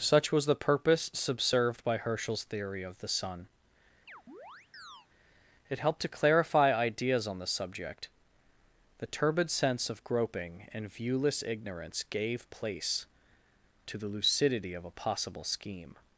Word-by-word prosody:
Such 150 0 +6
was 150 -2 +3
the 145 - +5
purpose 160 +3 +3
subserved 120 -3 +2
by 115 -1 +1
Herschel's 110 0 -3
theory 100 -3 -6
of 95 +1 -11
the 105 - -9
sun. 90 -4 -1 2.3
It 135 - -3
helped 155 +3 0
to 175 - -1
clarify 150 -2 +5
ideas 120 0 +1
on 100 -3 -6
the 90 - -10
subject. 90 - -4 0.9
The - - -8
turbid 155 +3 +1
sense 130 -6 +2
of 115 -2 -9
groping 105 -5 -3
and 105 -3 -8
viewless 130 +5 0
ignorance 105 -7 -5
gave 115 +3 -4
place - - -2 0.8
to - - -8
the 105 0 -7
lucidity 105 -1 +3
of 85 -1 -10
a 85 - -12
possible - - -4
scheme. 95 -5 -5
115 Hz, 135 wpm, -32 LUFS, 100-140 Hz, 2.3 s, Such